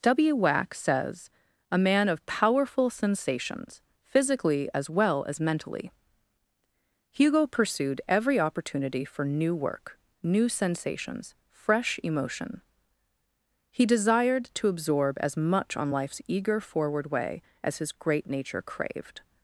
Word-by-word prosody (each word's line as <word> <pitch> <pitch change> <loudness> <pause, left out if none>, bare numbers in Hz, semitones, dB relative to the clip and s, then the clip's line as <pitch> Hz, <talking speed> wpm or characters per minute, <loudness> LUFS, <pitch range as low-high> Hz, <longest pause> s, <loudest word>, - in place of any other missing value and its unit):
W. 300 +5 +5
Wack 180 - +2
says, - - -2 0.4
"a 180 - +2
man 195 +2 +5
of 165 -3 -2
powerful 255 +3 +3
sensations, 210 - -3 0.2
physically 245 - +2
as 140 +3 -3
well 175 -5 +2
as 145 +2 -6
mentally. 160 0 -3 1.2
Hugo 300 +2 +5
pursued 190 - -1
every 235 +8 +3
opportunity 140 -5 -2
for 145 0 -5
new 155 +4 0
work, 155 -6 -6 0.2
new 210 +8 +3
sensations, 185 -6 -4
fresh 220 +3 +1
emotion. 135 -5 -4 1.1
He 250 - +3
desired 240 +2 +4
to 215 - +1
absorb 150 -7 0
as 145 +1 -2
much 170 +5 0
on 145 -1 -2
life's 140 0 -3
eager 215 +3 0
forward 150 -5 -3
way - - -3 0.2
as - - -3
his 155 -1 -4
great 155 -3 -2
nature 135 -1 -5
craved. - - -8
180 Hz, 125 wpm, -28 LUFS, 145-235 Hz, 1.2 s, W